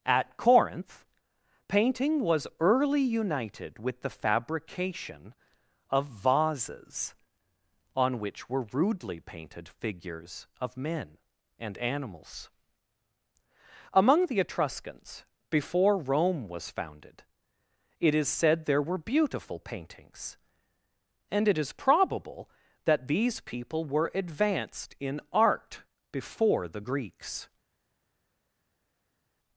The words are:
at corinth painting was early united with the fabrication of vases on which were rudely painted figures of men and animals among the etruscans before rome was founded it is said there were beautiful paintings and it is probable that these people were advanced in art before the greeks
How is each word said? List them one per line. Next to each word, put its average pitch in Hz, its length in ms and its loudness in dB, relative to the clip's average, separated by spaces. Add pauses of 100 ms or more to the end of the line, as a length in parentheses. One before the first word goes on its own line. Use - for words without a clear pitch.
at 127 320 2
corinth 170 680 4 (600)
painting 262 540 2
was 165 260 2 (120)
early 277 420 4
united 170 760 -2
with 123 240 -4
the 131 80 -4
fabrication 120 1300 -4 (540)
of 139 160 2
vases 131 1080 -2 (840)
on 127 240 2
which 104 300 -6
were 131 120 0
rudely 127 580 -2
painted 85 500 -12
figures 87 800 -8 (120)
of 127 180 -8
men 151 400 -6 (420)
and 107 180 -8
animals 120 720 -8 (1400)
among 269 320 6
the 240 140 -2
etruscans - 840 -4 (240)
before 185 500 2
rome 147 480 0
was 87 240 -8
founded 78 520 -10 (760)
it 156 160 4
is 151 140 0
said 160 360 2
there 147 160 2
were 160 160 -2
beautiful 220 640 -2
paintings - 800 -12 (920)
and 208 180 2
it 185 100 4
is 151 160 -2
probable 247 760 2 (360)
that 139 220 2
these 208 340 0
people 160 440 -6
were 151 300 0
advanced 175 840 -2
in 139 220 -4 (100)
art - 520 2 (280)
before 135 560 0
the 104 140 -8
greeks 117 680 -8 (2000)